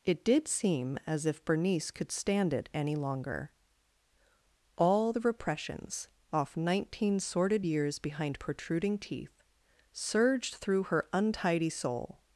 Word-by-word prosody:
It 175 -3 0
did 295 +7 +5
seem 140 - +1
as 155 -1 -2
if 155 -1 -1
Bernice 165 0 +2
could - - -7
stand 200 -6 +1
it 130 - -2
any 150 0 -1
longer. 135 -2 -4 1.3
All 205 +7 +5
the 240 - -1
repressions 230 -10 -3 0.2
off 150 -3 0
nineteen 195 +4 +1
sordid 190 +2 +1
years 145 -2 0
behind 150 -2 -4
protruding 170 +7 -2
teeth 195 - -10 0.5
surged 245 +3 +2
through 190 -1 +1
her 160 -4 +1
untidy 180 -5 +2
soul. 120 -6 -5
170 Hz, 125 wpm, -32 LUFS, 150-200 Hz, 1.3 s, did